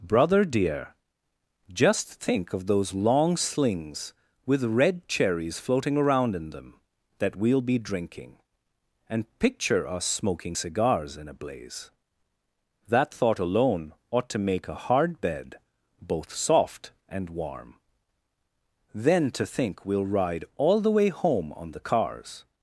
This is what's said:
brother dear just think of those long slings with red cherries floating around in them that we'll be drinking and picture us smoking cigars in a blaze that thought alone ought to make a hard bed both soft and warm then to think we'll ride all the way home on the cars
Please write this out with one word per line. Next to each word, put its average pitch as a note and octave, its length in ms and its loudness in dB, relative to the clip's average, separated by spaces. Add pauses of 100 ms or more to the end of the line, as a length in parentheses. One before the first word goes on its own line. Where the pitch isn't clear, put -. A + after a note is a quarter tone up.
brother D#3+ 420 4
dear F2+ 500 -2 (760)
just C#3+ 480 2
think G#2+ 340 -2
of F#2 120 -4
those G2 260 2
long C3+ 460 2
slings F2+ 800 -2 (320)
with C3+ 160 2
red C3+ 440 2
cherries E2+ 520 0
floating C3 360 0
around C3+ 380 2
in D#2+ 160 -6
them B1+ 300 -14 (400)
that G2 160 0
we'll A#2 260 2
be B2+ 160 0
drinking F2 640 -8 (680)
and A2+ 200 -2 (100)
picture G2+ 500 2
us F2 160 -6
smoking F2 520 -4
cigars E2+ 640 0
in D2+ 100 -14
a C#2+ 60 -14
blaze C2+ 580 -14 (960)
that A#2+ 260 2
thought A2+ 260 2
alone F#2 540 0 (160)
ought B2 200 -2
to A2+ 100 -4
make F#2+ 300 -2
a - 180 -12
hard D#3 320 2
bed C#2+ 380 -6 (440)
both F2 320 -6
soft - 600 0 (160)
and F2+ 200 -8
warm C#2 460 -10 (1200)
then C#3 360 2
to - 140 -4
think G2+ 400 -4
we'll G2 200 0
ride F2+ 400 -2 (100)
all F3+ 240 2
the G#3+ 120 2
way G#3 180 4
home A2 480 -2
on E2 160 -12
the - 100 -12
cars C#2 640 -4 (180)